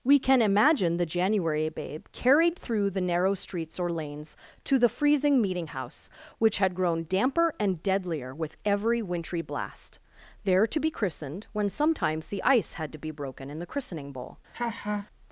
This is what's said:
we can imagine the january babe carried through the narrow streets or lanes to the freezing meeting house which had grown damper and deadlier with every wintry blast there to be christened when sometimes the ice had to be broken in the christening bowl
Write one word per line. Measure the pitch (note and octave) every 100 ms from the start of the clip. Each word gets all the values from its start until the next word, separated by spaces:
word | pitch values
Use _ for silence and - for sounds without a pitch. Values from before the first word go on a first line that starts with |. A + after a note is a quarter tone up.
we | A#3+ C#4+
can | C4+ C4
imagine | G#3+ G3 C4 C#4 F3 E3+
the |
january | E3 F3 F#3 G#3+ E3 D3+ D#3
babe | D#3 C#3+ D3 -
carried | - A#3+ D4 E4+ E4+
through | - A3 G3+
the | F#3 F3+
narrow | F3 F#3
streets | G3 - F3+ D#3+ -
or | F3
lanes | E3+ D3+ D3 D3+ - - -
to | - C4+
the | A3+
freezing | - D4 D4 D4 C#4
meeting | G3 F3 D#3+
house | C#3 B2+ - - - - -
which | A3 -
had | F#3+
grown | F3+ F3+ E3 E3
damper | F#3 C4 E4 E4 -
and | G#3 F3
deadlier | G3 G3 F3+ D#3 B2+
with | C#3+ D#3 -
every | G#3 G3+ A3 A#3
wintry | F#3+ F3 E3+ E3+
blast | D#3 C#3 G2 - - - _ - - - F#3+
there | F#3 A3+
to | -
be | D#4
christened | - F#3+ - C#3 E3+ -
when | G#3 G#3
sometimes | - D4+ D#4 D#3+ D#3 -
the | G3+
ice | - C4 - -
had | D3+
to | D3
be | D#3
broken | D3+ C3+ C3 C#3
in | D3+
the | F3
christening | C#4+ - D#3+ C#3
bowl | C3 B2 - _ - A#3+ - G#3 G#3 - _ -